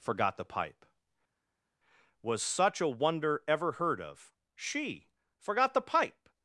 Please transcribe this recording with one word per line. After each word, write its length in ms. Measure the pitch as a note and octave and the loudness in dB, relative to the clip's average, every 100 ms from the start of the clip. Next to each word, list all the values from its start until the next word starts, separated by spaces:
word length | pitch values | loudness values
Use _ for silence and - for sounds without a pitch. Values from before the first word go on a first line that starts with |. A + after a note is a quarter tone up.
Forgot 380 | - G#2+ G2+ - | -4 0 0 0
the 80 | G#2+ | -8
Pipe! 400 | G2 D#2+ _ _ _ _ _ _ _ _ _ _ _ _ _ _ _ | -6 -6 _ _ _ _ _ _ _ _ _ _ _ _ _ _ _
Was 200 | A2 A2 | -4 -2
such 380 | - - G3 - | -2 2 2 4
a 80 | E3 | -2
wonder 560 | A#2 D3+ E3 D#3 D3 - | 2 0 2 0 -2 0
ever 280 | D3+ E3+ | 0 0
heard 260 | - E3+ G#2+ | -2 -2 -2
of! 320 | D#2 C#2+ - _ _ - | -6 -14 -20 _ _ -12
She! 540 | - C#4+ C#4 E2+ _ _ _ _ | -8 -6 -6 -10 _ _ _ _
Forgot 360 | - G#3 C4 | -4 2 4
the 80 | C4 | 2
Pipe! 480 | - D#4+ B3 _ _ _ | 2 2 2 _ _ _